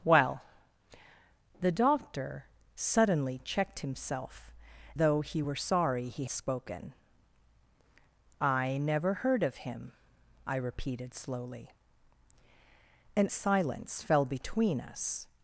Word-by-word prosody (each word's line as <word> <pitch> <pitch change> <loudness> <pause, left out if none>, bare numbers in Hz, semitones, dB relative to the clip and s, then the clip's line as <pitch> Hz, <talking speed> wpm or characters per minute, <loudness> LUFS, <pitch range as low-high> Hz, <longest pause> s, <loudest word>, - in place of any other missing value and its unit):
"Well" - - +7 1.2
The 180 0 +3
doctor 270 - +1 0.3
suddenly 160 - +3
checked 195 +8 -1
himself, 130 - -7 0.4
though 150 -1 +4
he 150 +1 -3
were 145 -1 -2
sorry 130 -9 +1
he 135 +2 -6
spoken. 130 0 -5 1.4
"I 130 -1 +2
never 150 +6 +1
heard 260 +3 +2
of 130 - 0
him," - - -10 0.5
I 135 - -1
repeated 125 0 -5
slowly. 125 -2 -9 1.4
An 200 -1 +4
silence 190 -10 0
fell 145 -3 +4
between 140 - 0
us. - - -4
145 Hz, 95 wpm, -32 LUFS, 130-185 Hz, 1.4 s, Well